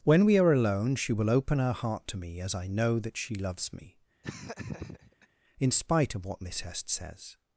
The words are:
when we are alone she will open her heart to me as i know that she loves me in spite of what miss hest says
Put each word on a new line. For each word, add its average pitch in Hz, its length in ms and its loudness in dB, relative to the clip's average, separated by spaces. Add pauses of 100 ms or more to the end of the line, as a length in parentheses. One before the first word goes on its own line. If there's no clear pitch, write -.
when 165 220 6
we 208 140 6
are 180 120 6
alone 117 440 2
she - 180 -2
will 104 160 2
open 135 300 2
her 127 140 0
heart 110 340 -4
to - 100 -10
me 87 240 -10
as 92 140 -6
i 92 140 -6
know 113 320 2
that 110 180 -8
she - 160 -6
loves 95 400 -6
me - 240 -16 (1600)
in 131 140 2
spite - 420 0
of 92 100 -6
what 92 200 -8
miss 90 200 -8
hest 87 280 -10
says - 480 -10 (200)